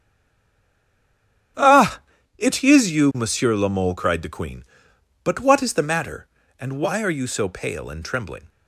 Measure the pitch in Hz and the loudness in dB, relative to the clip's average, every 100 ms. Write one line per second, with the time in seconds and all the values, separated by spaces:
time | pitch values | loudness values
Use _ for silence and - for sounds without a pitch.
0 | _ _ _ _ _ _ _ _ _ _ | _ _ _ _ _ _ _ _ _ _
1 | _ _ _ _ _ - 269 277 208 - | _ _ _ _ _ 2 6 8 6 0
2 | _ _ _ _ 247 - 254 294 208 156 | _ _ _ _ -2 0 4 4 4 2
3 | 143 127 110 - 123 107 101 98 92 90 | 0 0 -4 -2 0 0 0 0 -2 0
4 | 90 85 80 - 78 64 - _ _ _ | -2 -2 -6 -10 -10 -10 -20 _ _ _
5 | _ _ - 175 254 277 247 - 151 165 | _ _ -6 0 4 4 4 -2 -2 -4
6 | 127 - - _ _ _ 127 135 151 196 | -6 -12 -18 _ _ _ -10 -4 -4 -2
7 | 208 147 123 - 98 - - 82 64 78 | -4 -4 -6 -4 -4 -4 -8 -8 -10 -12
8 | 82 127 90 62 - _ | -8 -8 -8 -14 -18 _